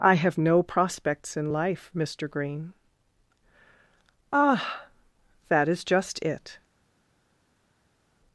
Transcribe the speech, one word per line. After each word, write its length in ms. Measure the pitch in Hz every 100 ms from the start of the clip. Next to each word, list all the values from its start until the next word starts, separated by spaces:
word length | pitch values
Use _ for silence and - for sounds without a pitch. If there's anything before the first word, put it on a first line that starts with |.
"I 120 | 190
have 200 | 180 175
no 280 | - 160 170
prospects 720 | 170 - 180 - 151 147 - 156
in 160 | 151
life, 380 | 151 180 180 -
Mister 340 | 170 151 - 147
Green." 460 | 147 143 147 165 - _ _ _ _ _ _ _ _ _ _ _ _ _ _ _
"Ah; 540 | 285 285 240 - - - _ _ _ _ _ _
that 200 | 156 147
is 160 | 180
just 380 | - 185 190 -
it. 360 | 160 139 - - _ _ _ _ _ _ _ _ _ _ _ _ _ _ _ _ _